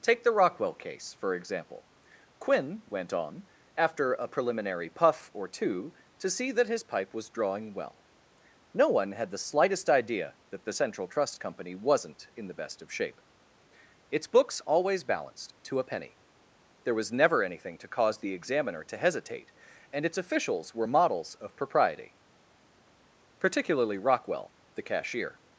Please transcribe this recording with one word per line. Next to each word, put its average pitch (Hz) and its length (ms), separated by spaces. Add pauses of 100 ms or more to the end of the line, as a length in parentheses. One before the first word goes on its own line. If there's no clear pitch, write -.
Take 247 220
the 240 80
Rockwell 170 420
case, - 440
for 95 180
example 87 520 (520)
Quinn 214 500
went 92 240
on, 87 340 (300)
after 151 360
a 120 140
preliminary 104 640
puff - 440
or 98 140
two 120 460 (240)
to 190 120
see 254 220
that 226 160
his 220 160
pipe - 300
was 110 160
drawing 107 440
well. 87 320 (680)
No 269 160
one 101 220
had 104 180
the 92 80
slightest 175 520
idea 110 460 (140)
that - 160
the 107 80
Central 104 340
Trust - 320
Company 90 360
wasn't 104 600
in 104 120
the 87 60
best 80 280
of - 100
shape. - 300 (880)
Its - 180
books - 340
always 185 420
balanced 80 500 (100)
to 135 160
a 131 40
penny. 95 360 (640)
There 123 120
was 107 160
never 139 320
anything 87 340
to - 100
cause 110 320
the 98 140
examiner 92 500
to - 140
hesitate, 135 540 (420)
and 127 120
its 165 120
officials 160 560
were 113 140
models 120 500
of - 200
propriety. 120 600 (1200)
Particularly 127 600
Rockwell, 98 560 (220)
the 104 60
cashier. 98 580 (180)